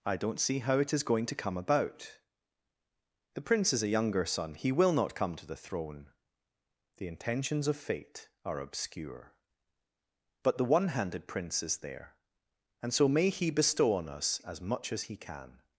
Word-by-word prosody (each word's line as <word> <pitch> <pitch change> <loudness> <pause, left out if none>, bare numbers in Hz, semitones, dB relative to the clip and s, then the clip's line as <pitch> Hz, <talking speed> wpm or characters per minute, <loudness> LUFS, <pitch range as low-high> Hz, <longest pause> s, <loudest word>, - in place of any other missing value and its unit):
I 100 -2 0
don't 110 +4 -3
see 135 +1 +2
how 135 +1 +2
it 140 +2 +1
is 150 -1 +2
going 115 -3 +1
to - - -3
come 100 -3 -4
about 145 - -1 1.1
the - - -7
Prince 225 -5 +4
is 125 -4 +2
a 105 - 0
younger 105 -4 +1
son, 80 -3 -2
he 130 +12 -1
will 185 +5 +6
not 150 - +1
come 85 -3 -2
to - - -14
the - - -9
throne, 75 -3 -9 0.9
the 95 - -7
intentions 135 - -2
of 150 -1 +1
fate 145 - -7
are 70 - -4
obscure. 70 0 -8 1.1
But - - +2
the 125 - +2
one 170 +9 +5
handed 95 - -4
prince 85 -4 -2
is - - 0
there - - -13 0.6
and 120 0 -4
so 145 +1 +6
may 160 +7 +4
he 180 -3 -1
bestow 155 0 +4
on 85 -4 -3
us 70 0 0
as - - -11
much - - -4
as - - -2
he - - -10
can." 65 -2 -14
120 Hz, 180 wpm, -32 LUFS, 90-150 Hz, 1.1 s, will